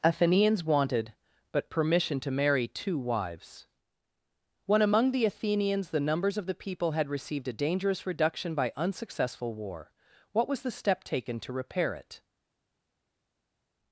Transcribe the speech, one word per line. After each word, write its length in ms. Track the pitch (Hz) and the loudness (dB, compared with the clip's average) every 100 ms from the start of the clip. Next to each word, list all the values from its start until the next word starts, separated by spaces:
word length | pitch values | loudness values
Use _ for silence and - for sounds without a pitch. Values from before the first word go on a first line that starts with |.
Athenians 600 | 165 160 170 185 214 214 | 4 4 4 6 4 2
wanted 500 | 160 143 135 120 110 _ _ _ _ | 2 2 2 0 -2 _ _ _ _
but 180 | 147 - | -4 -2
permission 500 | - 156 170 - 139 | 0 2 2 0 -4
to 100 | 139 | -2
marry 360 | 135 143 139 117 | 0 2 2 0
two 300 | - - 156 | -4 -4 -2
wives 680 | 123 117 90 85 - - - _ _ _ _ _ _ _ _ _ | 0 -2 -2 -8 -14 -20 -20 _ _ _ _ _ _ _ _ _
When 160 | - 214 | 0 4
among 300 | 208 208 262 | 6 4 2
the 140 | 254 | 2
Athenians 640 | 220 - 208 208 202 196 185 | 0 0 -2 0 2 0 0
the 80 | 156 | 0
numbers 400 | 143 160 196 202 | 0 0 0 -2
of 80 | 180 | -6
the 80 | |
people 380 | 180 202 180 170 | -6 -6 -2 -2
had 140 | 151 143 | 0 -2
received 400 | 143 - 147 127 | -4 -4 -4 -4
a 60 | |
dangerous 540 | 110 143 185 196 190 - | -2 -2 0 0 -2 -4
reduction 480 | 160 160 - 170 | 0 0 0 -4
by 180 | 151 123 | 0 -2
unsuccessful 760 | - 180 - 220 - 127 - 120 | 0 -4 -4 -10 -2 -2 -2 -6
war, 380 | 107 104 85 - _ _ _ _ | -4 -8 -8 -12 _ _ _ _
what 160 | 214 240 | -2 0
was 160 | 277 | -2
the 80 | 254 | -4
step 320 | - - 190 | -2 -2 -2
taken 360 | - 139 123 117 | -2 -4 -4 -8
to 120 | - | -6
repair 400 | 131 127 185 147 | -6 -4 -2 -2
it? 280 | 80 - - _ _ _ _ _ _ _ _ _ _ _ _ _ _ _ _ _ | -4 -12 -20 _ _ _ _ _ _ _ _ _ _ _ _ _ _ _ _ _